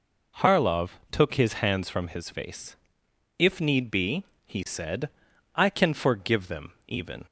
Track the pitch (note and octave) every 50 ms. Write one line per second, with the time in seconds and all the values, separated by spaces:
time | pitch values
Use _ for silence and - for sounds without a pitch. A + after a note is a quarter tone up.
0 | _ _ _ _ _ _ _ - - F3 G3 F3 B2 F#2 E2+ E2+ F2 F2+ - -
1 | _ _ - - D3+ - - - B2 G#2+ - - - G2+ G2 F#2+ F2+ - - F#2+
2 | F2 E2+ - F2 E2+ - - D2+ - - - - - - - _ _ _ _ _
3 | _ _ _ _ _ _ _ - E3+ F3+ - - E3 D3 C#3+ C3 B2+ A2 G#2 G2
4 | F2+ F#2+ C#3 F#3+ - _ _ _ _ _ - G2+ F2+ - - - E2+ D#2 F2+ B2
5 | D3+ C#3+ _ _ _ _ _ _ _ _ _ - F#3 G3+ - - F#3+ E3 D3+ -
6 | - C#3 A#2+ G2+ F#2 - A2+ G#2+ F#2 F2 E2+ D2+ C#2+ - _ _ _ - A2 A#2+
7 | E2+ - B1 - - _